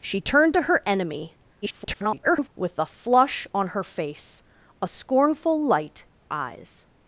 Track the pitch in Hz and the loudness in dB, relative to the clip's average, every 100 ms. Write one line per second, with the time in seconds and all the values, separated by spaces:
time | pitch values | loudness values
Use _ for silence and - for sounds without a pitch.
0 | - 196 - 277 320 349 302 349 - 196 | -4 -4 2 4 4 2 2 0 2 -2
1 | 170 147 165 _ _ _ 202 - - - | -2 -6 -10 _ _ _ -10 -8 -12 -4
2 | 208 214 - 339 262 - 180 - 160 - | -4 -2 0 0 -2 -6 -6 -4 -6 -6
3 | 233 247 254 - - 196 190 208 180 - | 4 4 4 0 -4 -4 -2 -4 -6 -6
4 | 147 151 - - _ _ _ _ - - | -6 -6 -10 -10 _ _ _ _ -8 -6
5 | - 262 294 311 330 311 294 156 151 - | 0 4 4 2 0 0 2 2 0 -14
6 | - _ _ 151 127 - - - - _ | -18 _ _ -6 -6 -8 -14 -14 -16 _